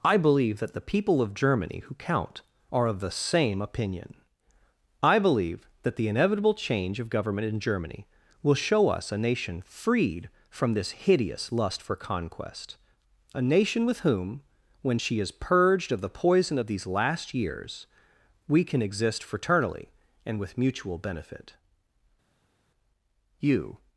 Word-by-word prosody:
I 210 Hz, -, +6 dB
believe 140 Hz, -, +3 dB
that 110 Hz, -, -5 dB
the -, -, -7 dB
people 200 Hz, -9 st, +2 dB
of 105 Hz, -4 st, -2 dB
Germany 135 Hz, -2 st, +1 dB
who -, -, -13 dB
count -, -, -3 dB, 0.3 s
are 120 Hz, -2 st, +2 dB
of 105 Hz, -4 st, -2 dB
the 95 Hz, -3 st, -4 dB
same 130 Hz, -, +1 dB
opinion. 105 Hz, -4 st, -6 dB, 0.9 s
I 220 Hz, -, +7 dB
believe 90 Hz, -, +1 dB, 0.2 s
that -, -, -2 dB
the 115 Hz, -, 0 dB
inevitable 205 Hz, -, +3 dB
change 110 Hz, -, -3 dB
of 115 Hz, -, -7 dB
government 105 Hz, -1 st, -2 dB
in 110 Hz, 0 st, -3 dB
Germany 100 Hz, -6 st, -4 dB, 0.3 s
will 145 Hz, -1 st, +4 dB
show 210 Hz, +8 st, +4 dB
us -, -, -3 dB
a 100 Hz, -, -3 dB
nation 110 Hz, -6 st, -2 dB
freed 195 Hz, -, -1 dB, 0.2 s
from 120 Hz, -4 st, -1 dB
this 100 Hz, -3 st, -2 dB
hideous 190 Hz, -8 st, +1 dB
lust 115 Hz, -5 st, -2 dB
for -, -, -5 dB
conquest, 85 Hz, -2 st, -8 dB, 0.6 s
a -, -, -4 dB
nation 200 Hz, -, +3 dB
with 245 Hz, -1 st, 0 dB
whom, 120 Hz, -, -1 dB, 0.4 s
when 125 Hz, -4 st, +1 dB
she 115 Hz, -1 st, -1 dB
is 95 Hz, -2 st, -3 dB
purged 180 Hz, 0 st, +3 dB
of -, -, -1 dB
the 100 Hz, -, -5 dB
poison 175 Hz, -, +3 dB
of 120 Hz, -4 st, -1 dB
these 100 Hz, -3 st, -5 dB
last 105 Hz, -, -1 dB
years, 120 Hz, -6 st, -6 dB, 0.6 s
we 160 Hz, +4 st, +5 dB
can 140 Hz, -7 st, 0 dB
exist 110 Hz, +2 st, -1 dB
fraternally -, -, -1 dB, 0.3 s
and 110 Hz, -3 st, -5 dB
with 100 Hz, -, -9 dB
mutual 120 Hz, -9 st, -2 dB
benefit." 90 Hz, -5 st, -10 dB, 1.8 s
"You -, -, 0 dB
115 Hz, 150 wpm, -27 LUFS, 100-160 Hz, 1.8 s, I